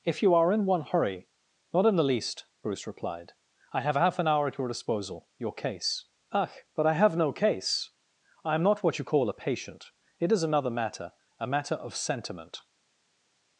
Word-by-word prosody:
If 160 Hz, -2 st, -2 dB
you 190 Hz, -3 st, +7 dB
are 170 Hz, +1 st, +6 dB
in 210 Hz, 0 st, +2 dB
one 185 Hz, -3 st, +3 dB
hurry" 100 Hz, -, -1 dB, 0.5 s
"Not 185 Hz, +4 st, +4 dB
in 225 Hz, -3 st, +6 dB
the 165 Hz, -, +5 dB
least," 130 Hz, -5 st, -1 dB, 0.2 s
Bruce -, -, -5 dB
replied. 85 Hz, 0 st, -8 dB, 0.4 s
"I -, -, -1 dB
have 150 Hz, 0 st, 0 dB
half 180 Hz, +5 st, +4 dB
an 175 Hz, -3 st, +1 dB
hour 150 Hz, -2 st, +4 dB
at 135 Hz, -, -6 dB
your 130 Hz, -2 st, -2 dB
disposal. 105 Hz, -4 st, -4 dB
Your -, -, -5 dB
case" -, -, -2 dB, 0.3 s
"Ach, -, -, 0 dB, 0.2 s
but 155 Hz, -, +2 dB
I 160 Hz, -, +5 dB
have 185 Hz, +1 st, +5 dB
no 155 Hz, -5 st, +2 dB
case, 210 Hz, -, +1 dB, 0.5 s
I 155 Hz, -1 st, +1 dB
am 160 Hz, -, +1 dB
not 205 Hz, +2 st, +4 dB
what 170 Hz, -5 st, +2 dB
you 145 Hz, -, -4 dB
call 135 Hz, -4 st, +2 dB
a -, -, 0 dB
patient. -, -, -6 dB, 0.3 s
It 170 Hz, -, +1 dB
is 215 Hz, -7 st, +4 dB
another 150 Hz, -4 st, +2 dB
matter 115 Hz, -3 st, -4 dB, 0.3 s
a -, -, -4 dB
matter 145 Hz, +2 st, -1 dB
of -, -, -10 dB
sentiment." -, -, -5 dB
155 Hz, 195 wpm, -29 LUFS, 135-175 Hz, 0.5 s, you